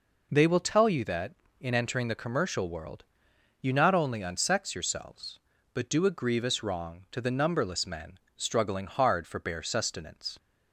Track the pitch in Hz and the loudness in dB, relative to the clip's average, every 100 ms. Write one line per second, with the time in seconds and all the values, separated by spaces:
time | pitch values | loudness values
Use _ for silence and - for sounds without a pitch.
0 | _ _ _ 139 160 175 - 214 226 156 | _ _ _ 4 6 4 4 4 6 4
1 | 107 85 95 _ _ _ 131 120 120 127 | 0 -4 -4 _ _ _ 0 0 0 -2
2 | 120 107 120 127 180 - 90 85 80 - | -2 -4 -2 -2 -2 -2 -2 -4 -8 -14
3 | - _ _ _ _ _ 131 131 165 185 | -18 _ _ _ _ _ -2 4 4 4
4 | 143 113 90 90 - 196 - 92 - - | 0 -2 -6 -2 0 0 -2 -6 -4 -6
5 | - - - - _ _ _ 120 - 147 | -10 -16 -18 -18 _ _ _ -6 0 2
6 | 196 170 120 117 120 - 104 87 82 87 | 2 0 0 0 0 -2 -2 -4 -6 -12
7 | - - 123 127 156 165 101 85 92 80 | -10 -4 -2 0 0 2 0 -2 -4 -6
8 | 82 - _ _ - 117 107 95 95 - | -10 -18 _ _ -2 0 0 -2 -4 2
9 | 127 90 82 98 92 82 - 117 - - | 4 2 -2 -6 -6 -6 -2 -2 -2 -6
10 | 78 - - - _ _ _ | -14 -10 -12 -12 _ _ _